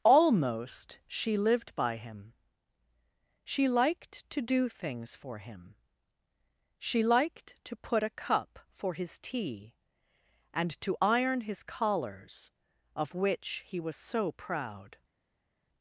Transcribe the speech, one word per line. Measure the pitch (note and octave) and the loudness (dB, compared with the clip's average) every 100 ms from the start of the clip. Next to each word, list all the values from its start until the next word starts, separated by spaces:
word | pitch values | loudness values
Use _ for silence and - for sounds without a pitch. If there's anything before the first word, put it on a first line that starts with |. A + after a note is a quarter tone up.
Almost | A3 C#4 E4+ G#3 C3 A2+ A#2+ - - - | 10 8 8 4 2 -2 -6 -12 -16 -18
she | _ - A3+ G#3 | _ -4 0 2
lived | G#3 A#3+ - | 2 2 0
by | - B2 A#2 | -2 -2 -2
him. | A2+ G#2+ G#2 _ _ _ _ _ _ _ _ _ _ _ | -8 -12 -14 _ _ _ _ _ _ _ _ _ _ _
She | - - C4+ | -6 0 4
liked | B3 C4+ F4 - - - | 4 4 2 -10 -20 -8
to | - | -6
do | A#3 B3+ B3+ | 0 2 0
things | - D#3+ A#2+ A#2 | -4 -8 -6 -10
for | - C3+ G#2+ | -12 -10 -10
him: | G#2 G2 F2+ G#2 _ _ _ _ _ _ _ _ _ _ | -10 -14 -16 -20 _ _ _ _ _ _ _ _ _ _
she | - A#3 | -2 2
liked | A3+ A#3+ D#4 - - - | 4 4 2 -6 -20 -16
to | - | -12
put | A3+ - A3 | -12 -2 0
a | G#3+ | 0
cup | - - F#3+ G2+ - _ | -6 0 0 0 -18 _
for | - F#3+ | -6 -4
his | D#3 F3 - | -4 -8 -8
tea | - B3+ F3+ G#2 G#2+ _ _ _ _ _ _ _ _ | -6 -4 -4 -6 -12 _ _ _ _ _ _ _ _
and | - E3+ - | -2 -2 -2
to | - F3+ | -4 2
iron | G3 A#3 B3+ B3+ | 4 4 2 -2
his | G#3+ G3 | -4 -8
collars, | - - G#3+ G3 A#2 G2 G2+ - - _ _ _ _ | -10 -2 0 2 -2 -8 -16 -16 -16 _ _ _ _
of | - D3+ | -6 -4
which | F3+ G3 F3+ - - | 0 0 0 -4 -8
he | - F3+ | -6 -6
was | D#3+ - | -6 -8
so | - A#3 F#3+ | -4 -2 -2
proud. | - - E3 B2 G2+ G2+ - _ _ _ _ _ _ _ _ | -4 -6 -4 -4 -10 -18 -20 _ _ _ _ _ _ _ _